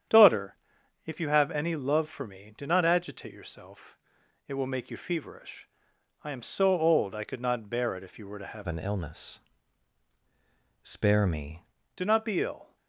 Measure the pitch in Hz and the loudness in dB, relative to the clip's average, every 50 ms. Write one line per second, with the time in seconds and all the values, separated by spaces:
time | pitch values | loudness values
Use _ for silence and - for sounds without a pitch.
0 | _ _ - 226 214 185 120 101 98 98 _ _ _ _ _ _ _ _ _ _ | _ _ 8 10 10 10 8 4 -4 -6 _ _ _ _ _ _ _ _ _ _
1 | _ - 156 - 165 143 151 151 143 143 160 147 156 170 165 151 127 135 147 156 | _ -10 -6 -6 -2 2 4 4 4 4 0 -4 -2 -2 -4 -4 0 0 0 0
2 | 156 - - - 131 104 95 95 101 107 104 - 143 143 170 185 165 165 175 180 | 0 -2 -8 -10 -10 -10 -10 -16 -18 -20 -14 -12 -4 0 0 2 4 2 2 0
3 | - - 131 - - 113 92 104 95 - - - 92 92 101 - - - - _ | 0 -4 -14 -12 -12 -12 -14 -12 -14 -14 -14 -14 -16 -16 -18 -18 -20 -20 -20 _
4 | _ _ _ _ _ _ _ _ _ - 139 139 135 131 131 131 123 - 120 - | _ _ _ _ _ _ _ _ _ -6 -2 -2 -2 0 -2 -4 -4 -6 -10 -10
5 | - - 175 160 113 95 87 92 - - - - - _ _ _ _ _ _ _ | -4 -4 -4 -4 -4 -8 -16 -16 -16 -18 -18 -18 -20 _ _ _ _ _ _ _
6 | _ _ _ _ - 151 139 127 117 - - - 196 190 190 170 160 165 165 139 | _ _ _ _ -10 -10 -8 -8 -8 -10 -2 2 2 2 4 4 4 4 4 4
7 | 107 95 101 107 107 - 135 120 123 123 123 120 107 101 117 120 123 113 95 92 | 2 0 -4 -6 -6 -6 -6 -4 0 -2 -2 -2 -2 -4 -2 0 0 0 -2 -4
8 | 92 90 - - 104 98 104 101 98 - - 110 95 87 82 82 - 101 104 98 | -8 -12 -12 -12 -10 -10 -8 -10 -10 -10 -10 -8 -6 -4 -4 -4 -2 -2 -2 -2
9 | 82 73 80 - - - - - _ _ _ _ _ _ _ _ _ _ _ _ | -4 -6 -6 -6 -6 -6 -6 -8 _ _ _ _ _ _ _ _ _ _ _ _
10 | _ _ _ _ _ _ _ _ _ _ _ _ _ _ _ _ _ - - - | _ _ _ _ _ _ _ _ _ _ _ _ _ _ _ _ _ -8 -4 0
11 | - 104 104 104 104 92 82 78 71 73 78 82 _ _ _ _ _ _ _ - | 2 4 4 4 4 2 0 -2 -4 -8 -12 -14 _ _ _ _ _ _ _ -6
12 | 185 202 220 220 220 226 202 170 131 95 - - - - _ _ _ | 0 2 2 2 2 0 -2 0 -2 -2 -4 -10 -16 -20 _ _ _